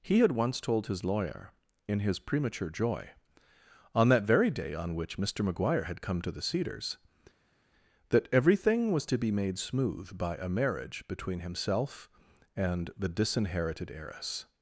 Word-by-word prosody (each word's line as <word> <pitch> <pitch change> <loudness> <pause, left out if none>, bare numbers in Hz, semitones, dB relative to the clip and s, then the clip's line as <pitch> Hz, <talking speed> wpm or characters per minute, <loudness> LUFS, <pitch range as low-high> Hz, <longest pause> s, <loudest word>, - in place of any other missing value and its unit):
He 200 +4 +4
had 230 -2 +7
once 120 +1 0
told 110 -2 0
his 95 -3 -4
lawyer, 95 -1 -3 0.4
in 105 0 0
his 100 -3 0
premature 120 - -2
joy, 115 +8 -2 0.8
on 115 +1 +6
that 125 -5 +7
very 110 +2 +6
day - - -5
on 85 0 -4
which 85 0 -5
Mister 105 +2 -1
Maguire 95 -4 +1
had - - -8
come 90 -2 -2
to - - -4
the - - -12
Cedars, - - -2 1.1
that - - +4
everything 205 - +5
was 155 -6 +1
to 125 - 0
be 115 -2 0
made 100 -2 -1
smooth 105 -4 -2
by 85 -1 -3
a 90 - -6
marriage 90 - -1
between 90 -2 -5
himself 90 +1 -3 0.5
and 90 -3 -2
the 95 -1 -2
disinherited 90 -4 -1
heiress. - - -7
100 Hz, 160 wpm, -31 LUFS, 90-120 Hz, 1.1 s, had